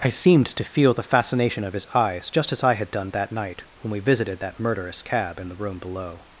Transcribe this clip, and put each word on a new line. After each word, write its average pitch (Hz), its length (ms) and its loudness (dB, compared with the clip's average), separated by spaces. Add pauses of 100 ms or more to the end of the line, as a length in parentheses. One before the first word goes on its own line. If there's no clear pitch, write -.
I 131 60 2
seemed 156 380 6
to - 160 -6
feel 135 320 4
the 113 80 -4
fascination 120 600 2
of 95 100 -6
his 98 200 -6
eyes 101 380 0
just 156 200 0
as - 120 -2
I 127 100 4
had 104 160 -4
done 95 220 -4
that 101 200 -4
night 104 340 -8 (160)
when 110 100 -6
we 104 80 -4
visited 101 400 0
that 95 200 -8
murderous 98 440 -4
cab 95 360 -4
in 90 100 -10
the 90 60 -12
room 98 220 -8
below. 90 440 -10 (200)